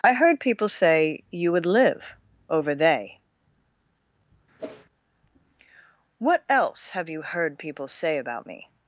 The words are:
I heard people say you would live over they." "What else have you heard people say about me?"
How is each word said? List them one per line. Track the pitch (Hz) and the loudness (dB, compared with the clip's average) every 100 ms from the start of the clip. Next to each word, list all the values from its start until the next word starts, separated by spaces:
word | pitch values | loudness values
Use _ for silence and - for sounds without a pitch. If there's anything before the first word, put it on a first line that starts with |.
I | 240 | 4
heard | 254 330 302 | 6 4 4
people | 254 226 208 | -2 -2 0
say | - 170 160 156 151 _ | 2 4 4 2 -4 _
you | 175 170 | -4 0
would | 175 170 | 0 2
live | 214 233 - - - _ _ - | 4 2 0 -12 -20 _ _ -4
over | 160 147 | -2 -2
they." | 143 160 135 98 - _ _ _ _ _ _ _ _ _ _ _ _ _ _ - - _ _ _ _ _ _ _ _ _ - _ _ _ _ | 0 0 0 -6 -20 _ _ _ _ _ _ _ _ _ _ _ _ _ _ -18 -18 _ _ _ _ _ _ _ _ _ -20 _ _ _ _
"What | 247 339 - | 0 0 2
else | 277 170 - - | 2 2 -2 -8
have | 190 165 | -6 -8
you | 156 | -10
heard | 147 175 165 139 | -8 -4 -4 -4
people | 156 139 135 | -14 -10 -6
say | - 165 151 | -2 -2 -2
about | 123 117 - | -6 -10 -12
me?" | - - _ | -20 -20 _